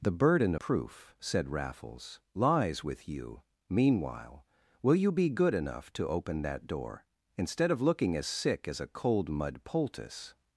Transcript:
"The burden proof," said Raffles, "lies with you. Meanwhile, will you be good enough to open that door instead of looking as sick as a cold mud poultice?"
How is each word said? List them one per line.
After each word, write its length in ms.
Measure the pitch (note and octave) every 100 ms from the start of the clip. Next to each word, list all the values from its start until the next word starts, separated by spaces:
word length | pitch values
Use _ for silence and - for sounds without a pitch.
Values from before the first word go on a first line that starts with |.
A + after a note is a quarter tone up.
"The 80 | G#2
burden 440 | E2+ D3 E3+ G#2 D#2+
proof," 560 | - A#2 A1+ - - _
said 280 | - F#2+ C2+
Raffles, 720 | D2 C2+ - A1 B1 - - _
"lies 500 | F#2 B2+ E3 F#2+ D2
with 240 | D2+ C2 -
you. 360 | C#2+ A#1 A1+ _ _ _
Meanwhile, 760 | F#2+ C3+ A2+ C#2+ A#1 A1+ D2+ _ _ _ _
will 140 | B2 F3
you 180 | G3+
be 160 | F3 E3+
good 240 | A#2+ F3
enough 400 | F#2+ C#2+ A#1+ -
to 140 | - E2+
open 340 | E2+ - D#2+
that 260 | D2 C2+ -
door 380 | D#2 A1+ G#1 _ _ _ -
instead 340 | F2 - E3+
of 100 | C#3
looking 340 | C#3 E3+ G2 D#2+
as 120 | -
sick 400 | - D3 F#2+ -
as 140 | C#2
a 60 | C#2
cold 420 | - B2+ G#2+ E2+
mud 340 | D2+ D2 B1+
poultice?" 680 | - E3 D3 - - - - _ _